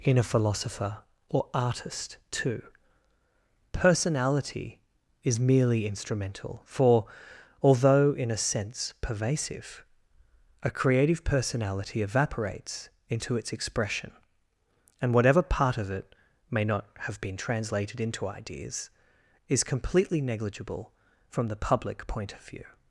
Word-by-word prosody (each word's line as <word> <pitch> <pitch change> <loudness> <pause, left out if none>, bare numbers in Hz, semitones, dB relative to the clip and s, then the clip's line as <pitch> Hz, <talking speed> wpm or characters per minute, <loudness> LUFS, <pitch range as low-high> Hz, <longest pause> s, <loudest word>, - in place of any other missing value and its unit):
In 135 -2 +5
a 125 - +6
philosopher 105 -1 -1 0.3
or - - 0
artist, 125 -2 -3
too, - - -2 1.1
personality 145 -7 +2 0.4
is 120 -4 +2
merely 125 -3 +4
instrumental, 105 +2 -6
for, 120 -6 +5 0.6
although 140 +1 +7
in 125 -4 -3
a 110 - -2
sense 110 +4 -1
pervasive, 120 +6 -4 0.8
a - - 0
creative 145 +5 +3
personality 110 -5 -1
evaporates 110 -2 -2 0.2
into 115 +1 -2
its 110 - -6
expression, - - -3 0.9
and 125 -1 +1
whatever 130 +8 +7
part 135 -6 +1
of 100 -3 -4
it 95 0 -8 0.3
may 105 - +1
not 105 -1 -1
have 110 -2 -7
been 95 -3 -7
translated 110 0 -3
into 115 0 -3
ideas - - -8 0.6
is - - +4
completely 165 - +1
negligible 110 -7 -6 0.4
from 125 -2 -2
the 105 -1 -8
public - - -1
point - - -7
of - - -19
view. - - -15
120 Hz, 115 wpm, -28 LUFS, 105-135 Hz, 1.1 s, although